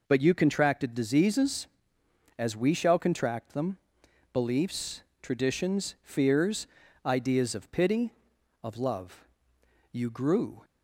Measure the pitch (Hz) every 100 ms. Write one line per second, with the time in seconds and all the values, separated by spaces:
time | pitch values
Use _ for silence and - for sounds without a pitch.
0 | _ 139 151 185 151 - 147 139 131 117
1 | 107 139 196 208 277 - - _ _ _
2 | _ _ _ - 117 107 131 165 170 170
3 | 180 165 123 117 _ 143 170 190 _ _
4 | _ _ _ 127 120 127 190 - - -
5 | _ _ - 123 131 - 185 196 185 -
6 | - - 135 139 180 214 - _ - _
7 | 135 131 123 131 120 107 - - 180 220
8 | 233 _ _ _ _ _ 113 107 131 101
9 | 90 - _ _ _ _ _ _ _ 120
10 | 120 113 139 190 131 113 _ _